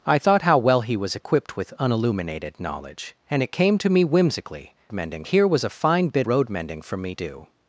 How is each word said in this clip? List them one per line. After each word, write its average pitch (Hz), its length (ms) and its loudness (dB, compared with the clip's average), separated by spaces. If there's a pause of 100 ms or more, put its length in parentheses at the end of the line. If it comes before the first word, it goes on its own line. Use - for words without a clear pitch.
I 147 120 4
thought 196 240 2
how 165 160 4
well 127 240 4
he 113 160 -2
was 98 180 -4
equipped - 400 -2
with - 240 -6
unilluminated 98 800 -2
knowledge, 73 560 -10 (140)
and 139 140 0
it 123 80 -6
came 196 260 2
to 196 120 0
me 185 140 4
whimsically, 143 720 0 (160)
mending 82 340 -6
here 196 220 4
was 160 160 2
a 117 60 -2
fine 170 400 0
bit 131 160 0
road 120 220 0
mending 80 340 -6
for - 140 -8
me 92 180 -8
do. 76 340 -10 (220)